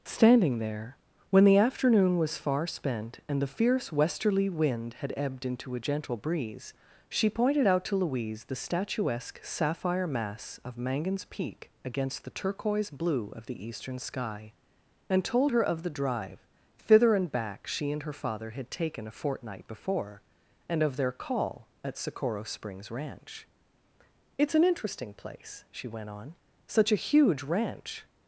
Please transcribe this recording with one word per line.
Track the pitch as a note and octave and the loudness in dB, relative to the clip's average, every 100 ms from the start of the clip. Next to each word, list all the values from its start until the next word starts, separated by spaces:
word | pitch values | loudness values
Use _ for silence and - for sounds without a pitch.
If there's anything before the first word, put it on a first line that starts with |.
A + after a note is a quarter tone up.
Standing | - - A3+ B3 E3 A#2 | -12 6 8 8 6 2
there, | A2 G#2+ A2+ - _ _ _ | -2 -4 -8 -14 _ _ _
when | F#3+ | 8
the | G3 G3 | 10 8
afternoon | A#3 - B3+ A3 F#3 F3+ | 6 4 4 6 6 4
was | D#3 - | 0 -2
far | D3+ C#3 E3+ | -2 0 -2
spent | - C#3+ A#2 A2+ - - | -4 -4 -4 -6 -12 -4
and | C#3+ | -2
the | C3+ | -2
fierce | - A#3 B3+ - | 0 2 2 0
westerly | D3 D#3+ - G#3+ F#3+ G3 | 0 0 2 0 2 0
wind | E3 D3+ A#2 A#2 | 0 0 0 -4
had | - C3 | -6 -6
ebbed | - C#3+ C3 | -4 -4 -4
into | B2+ B2 C3+ | -4 -4 -6
a | B2 | -6
gentle | A#2 D3 D3 A#2 | -2 -4 -4 -4
breeze, | D3+ E3+ A2 A2 - - _ - _ | -2 -2 -4 -8 -16 -20 _ -20 _
she | - G#3+ | 0 0
pointed | A3 B3 D4 | 2 2 4
out | A3+ F#3 | 4 2
to | F#3 G3 | 2 0
Louise | F3 C3 A2 A2 | 0 0 -2 -6
the | - | -8
statuesque | C3+ - E3+ G3+ - E3 A#2+ - - | -8 -2 -2 -2 -2 -2 -2 -6 -14
sapphire | - - D3+ E3 F3+ F3+ F3 | -12 -2 -2 0 -2 -2 -2
mass | B2+ G#2+ G#2 - - | -2 -4 -6 -14 -14
of | B2 A#2 | -12 -6
Mangan's | B2 C3+ E3+ F#3+ | -2 -2 -2 -4
Peak | - - C#3+ - - _ | -6 -6 -6 -6 -20 _
against | C3 B2+ C3+ - | -6 -4 -4 -6
the | - | -12
turquoise | - F#3+ - G#3+ G#3 G#3 | -6 -6 -4 -2 -2 -4
blue | C3+ E3+ C#3 G#2 | -2 0 0 -2
of | - A2+ | -10 -10
the | B2 | -8
eastern | A2 A2+ - B2+ | -8 -8 -8 -8
sky, | - C#3 A#2+ G#2 G#2+ _ _ _ _ _ _ | -8 -6 -6 -6 -12 _ _ _ _ _ _
and | F#3+ | 0
told | - A#3+ C#4+ | 2 2 2
her | A#3 | 2
of | - E3 | 0 -2
the | E3 | -4
drive | C#3 C#3 A#2+ G2 F#2+ _ _ _ _ | -2 -2 -2 -6 -12 _ _ _ _
thither | - G#3+ A#3 | 6 8 8
and | G3+ F3 | 4 2
back | B2+ A2 G2+ - | -2 -4 -8 -10
she | - D3 | -4 -4
and | D3+ | -4
her | D3+ | -6
father | C#3+ B2+ A2 A2+ | -6 -4 -4 -6
had | A#2 C3 | -8 -10
taken | - E3 C3+ A2 | -4 -4 -4 -10
a | |
fortnight | - D3 C3+ A#2 G2 - | -4 -4 -4 -8 -12 -12
before, | A2 - F#3+ G#2 G#2 _ _ _ _ - | -8 -2 -2 -2 -12 _ _ _ _ -4
and | E3 | 0
of | D3+ C3 | 0 0
their | C3 | -2
call | - - B3 G#2+ - - _ | -4 -6 -2 -2 -6 -20 _
at | C#3 - | -10 -6
Socorro | - - C3 G#2 | -10 -4 -4 -4
Springs | A2+ - G#2+ F#2+ G2 | -6 -10 -10 -10 -10
ranch. | A#2 D3+ F#2 - - - _ _ _ _ _ _ _ _ - | -8 -8 -12 -16 -18 -20 _ _ _ _ _ _ _ _ -2
"It's | D4 D#4 | 2 4
an | |
interesting | F4+ F4 G3+ - A2 | 4 2 -4 -8 -10
place," | G#2 - A2 - - _ | -10 -14 -14 -16 -20 _
she | - A#2+ | -12 -8
went | A2 G#2+ | -8 -8
on; | G#2 A#2+ E3+ _ _ _ | -10 -12 -16 _ _ _
"such | - G#3 | 2 4
a | G#3 | 2
huge | - D4 C4+ C#3 | 4 4 6 2
ranch! | C3+ F3+ G#3+ G2+ - - - _ | -2 -2 -2 -6 -12 -14 -16 _